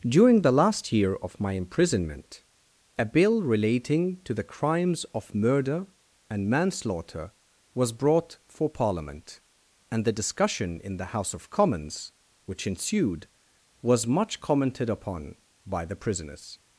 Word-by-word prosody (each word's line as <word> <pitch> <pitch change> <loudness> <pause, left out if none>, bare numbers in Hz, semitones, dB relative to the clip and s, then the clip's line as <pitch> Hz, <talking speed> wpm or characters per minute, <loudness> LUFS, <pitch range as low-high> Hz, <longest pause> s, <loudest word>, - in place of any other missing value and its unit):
During 220 - +8
the 135 -9 +5
last 210 - +3
year 95 -3 +3
of 90 +3 -10
my 100 -1 -2
imprisonment 90 - -1 0.6
a 120 - +2
bill 195 - +4
relating 125 +11 +1
to 125 - -4
the 105 -2 -4
crimes 170 +3 0
of 110 -1 -8
murder 135 - +1 0.4
and 100 -1 -3
manslaughter 130 - -2 0.4
was 125 -2 +1
brought 155 +7 +1
for 155 -1 -2
Parliament, 80 - -5 0.5
and 115 0 -1
the 115 - +3
discussion 105 - -1
in 95 -1 -7
the 90 -1 -8
House - - -3
of - - -13
Commons 75 0 0 0.3
which 95 +1 -8
ensued 100 - -1 0.5
was 120 -1 +3
much 215 - 0
commented 135 -4 0
upon 95 -8 -7 0.3
by - - -4
the - - -9
prisoners. 75 -3 -7
120 Hz, 135 wpm, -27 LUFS, 95-165 Hz, 0.6 s, During